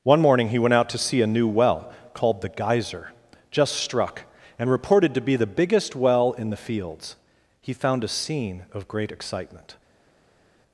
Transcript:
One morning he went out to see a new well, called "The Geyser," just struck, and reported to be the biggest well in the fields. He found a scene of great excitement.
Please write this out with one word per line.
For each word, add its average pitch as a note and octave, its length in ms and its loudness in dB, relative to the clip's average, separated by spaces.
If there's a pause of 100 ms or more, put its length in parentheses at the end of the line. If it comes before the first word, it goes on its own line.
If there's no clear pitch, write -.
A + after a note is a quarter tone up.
One D3 180 6
morning B2+ 280 4
he A#2+ 80 -2
went A#2+ 160 4
out A#2+ 160 4
to - 80 -8
see B2 240 0
a A2 60 4
new A#2 200 2
well, G#2+ 440 0 (240)
called A2 260 -2
"The G2+ 80 -8
Geyser," G#2 640 -4 (380)
just C#3+ 240 0
struck, - 480 -4 (340)
and A#2+ 100 -2
reported D3 460 4
to B2+ 80 0
be C3 140 0
the A#2 100 2
biggest F3+ 500 -2
well B2 360 2
in A2 180 -6
the G#2 80 -6
fields. F#2 640 -10 (420)
He - 140 -10
found C3 320 -2
a G#2 40 -6
scene G#2 640 -6
of G2+ 160 -10
great G#2+ 240 -6
excitement. - 640 -12 (1000)